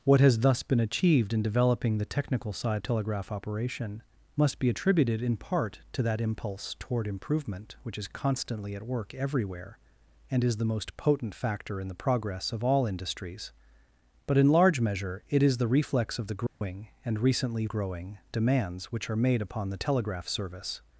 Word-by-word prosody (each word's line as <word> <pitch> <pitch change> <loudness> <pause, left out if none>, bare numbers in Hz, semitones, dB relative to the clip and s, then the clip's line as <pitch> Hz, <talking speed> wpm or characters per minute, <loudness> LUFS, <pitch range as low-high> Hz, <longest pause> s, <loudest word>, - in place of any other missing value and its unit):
What 140 -1 +7
has 135 -5 +8
thus 130 +1 +4
been 130 - +2
achieved 115 - +4
in 110 -1 +1
developing 120 0 +2
the 105 - -1
technical 130 -4 -3
side 110 0 -2
telegraph 105 -1 -2
operation 105 +1 -5 0.4
must 150 -2 +3
be 125 - +3
attributed 125 - +3
in 120 -1 +1
part - - -3
to - - -2
that 115 -1 0
impulse 110 -3 -4
toward 115 -4 -3
improvement 105 -1 -4
which 115 -5 -7
is 105 -2 -5
constantly 115 -4 -3
at 100 +3 -9
work 120 -5 -4
everywhere 115 -11 -4 0.5
and 125 -2 +2
is 120 -2 +2
the 115 +2 -2
most 110 -3 -3
potent 140 -9 +1
factor 105 -2 -4
in 95 - -6
the 95 - -9
progress 110 -4 -1
of 115 0 -4
all 135 0 +4
industries, 90 -2 -6 0.8
but 140 - +3
in 140 0 +8
large 165 0 +7
measure 100 -3 -2
it 140 -1 +4
is 135 -3 +5
the 120 -1 +1
reflex 130 -2 +2
of 115 - -4
the 110 - -4
growing 105 -2 -6 0.2
and 110 -3 -1
recently 120 -2 +2
growing 100 -2 -5
demands 115 -5 0
which 115 -1 -4
are 110 - -2
made 125 0 +3
upon 100 0 -5
the 95 - -6
telegraph 110 -11 -1
service. 95 -1 -4
115 Hz, 175 wpm, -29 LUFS, 100-125 Hz, 0.8 s, has